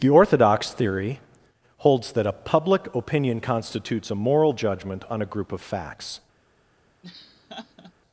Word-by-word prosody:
The 130 - +5
orthodox 150 - +6
theory 105 +3 -3 0.6
holds 135 -2 +2
that 110 -3 0
a 100 - 0
public 185 - 0
opinion 120 -2 -1
constitutes 115 -2 -4
a 110 - -4
moral 145 +8 +3
judgment 95 -4 -5
on 115 -2 -5
a 105 - -3
group 100 -2 -8
of - - -7
facts. - - -9
115 Hz, 125 wpm, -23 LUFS, 105-140 Hz, 0.6 s, orthodox